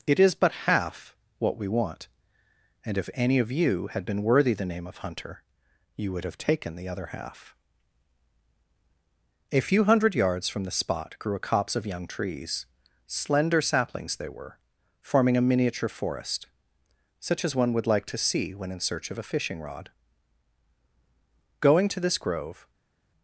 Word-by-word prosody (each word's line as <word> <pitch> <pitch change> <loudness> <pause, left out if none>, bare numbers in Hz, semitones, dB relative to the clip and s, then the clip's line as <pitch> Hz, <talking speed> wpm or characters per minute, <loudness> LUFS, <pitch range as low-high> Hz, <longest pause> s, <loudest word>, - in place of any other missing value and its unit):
It 145 +2 +4
is 190 -2 +8
but - - +2
half - - +1 0.2
what - - 0
we 105 -3 -5
want; 115 +3 -2 0.8
and 100 - -4
if 95 - -2
any 130 +1 +3
of 120 -1 0
you 135 - +1
had 95 - -6
been 105 0 -3
worthy 125 +3 +5
the 100 -2 -5
name 90 -1 -7
of 90 - -14
hunter, - - -10 0.5
you 100 -2 -4
would 90 -1 -5
have 90 -3 -7
taken 150 - -1
the 90 +2 -9
other 90 - -7
half." - - -12 2.0
A 135 - +4
few 195 +10 +4
hundred 220 -2 +5
yards 90 0 +1
from 100 - -3
the 95 - -7
spot - - -2
grew 105 -2 -3
a 100 - -7
copse 100 0 +1
of 115 -3 -3
young 90 -3 -6
trees, - - -5 0.4
slender 155 +3 +2
saplings 125 -4 0
they - - -8
were, - - -15 0.4
forming 125 -3 +4
a 125 - +4
miniature 125 -1 +2
forest, - - -5 0.7
such 175 0 -2
as 160 -6 -1
one 120 -2 +3
would 115 -1 -1
like 105 -2 +3
to - - -7
see 95 - +1
when 95 -2 -8
in 95 - -9
search - - -2
of - - -7
a - - -6
fishing - - -3
rod. 75 -2 -11 1.7
Going 155 +7 +6
to 200 - -4
this 180 0 +1
grove - - -6
115 Hz, 170 wpm, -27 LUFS, 95-145 Hz, 2.0 s, is